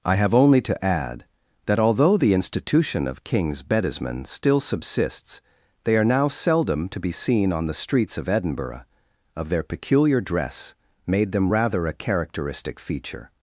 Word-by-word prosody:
I 90 - +2
have 105 +2 +2
only 135 +1 +7
to 105 - -4
add, 75 -11 -2 0.4
that 105 +1 +2
although 135 - +5
the 105 - +4
institution 95 - 0
of 65 - -9
King's 75 -4 -2
Bedesmen 65 - -2
still 140 0 +1
subsists, 140 - -4 0.4
they 110 - +2
are 110 0 +4
now 130 +5 +3
seldom 145 - 0
to 105 - -8
be 90 - -3
seen 100 -1 +1
on 80 0 -2
the 80 - -4
streets - - -1
of - - -6
Edinburgh, 65 -2 -3 0.5
of 80 -1 -7
their 85 -2 0
peculiar 140 -2 +2
dress 90 -5 -4 0.3
made 95 +2 +1
them 95 -1 +1
rather 110 -5 +1
a 80 - -3
characteristic 70 -1 -5
feature. - - -9
95 Hz, 160 wpm, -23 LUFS, 80-125 Hz, 0.5 s, only